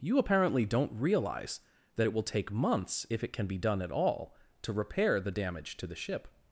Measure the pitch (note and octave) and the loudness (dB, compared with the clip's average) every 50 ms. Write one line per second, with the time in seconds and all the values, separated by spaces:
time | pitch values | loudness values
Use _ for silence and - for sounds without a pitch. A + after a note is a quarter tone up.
0 | B2 E3 B3 C#4+ A3 - G3 F#3+ F#3 F3 - C3 A2+ G#2 A#2 A#2+ C#3+ - - G#2+ | 0 4 2 2 4 6 4 6 6 4 4 2 2 4 2 2 2 0 -2 -2
1 | B2+ F3 G#3 E3+ G#2+ F2+ B1 - - - - - _ _ _ _ _ _ _ - | 0 2 2 2 2 0 -4 -6 -8 -8 -10 -12 _ _ _ _ _ _ _ 0
2 | A2+ A2 G#2+ A2 G#2+ - - A2 F#2 - G2+ A2 D3 A#3 E3+ G#2+ F#2 - - - | 0 2 2 0 -2 0 -2 -2 -2 0 0 0 2 2 2 0 0 -4 -6 -8
3 | - _ A#2 A2 - - - - G2+ F2+ F#2+ F#2 F#2+ A2 G#2 G2 F#2 E2+ C#2 - | -4 _ -4 -4 -4 -4 -4 -4 -2 -2 -2 0 0 0 0 0 -2 -2 -2 0
4 | F3+ F#3 - - - - - - - _ _ _ - - G#2 G#2 G#2 - - F#3 | 0 0 0 -2 -8 -12 -16 -20 -20 _ _ _ -8 -4 -2 -2 -2 -2 0 0
5 | G#3+ G#3 B2 G2 F#2 G2+ F2 G#2 G2 F#2 F2 D#2+ D#2 - - - - E2 E2+ - | 2 2 2 2 0 -2 -2 -2 -2 -2 -4 -6 -10 -12 -10 -10 -8 -8 -8 -8
6 | - - F#3+ - - - _ _ _ _ | -6 -6 -6 -8 -8 -12 _ _ _ _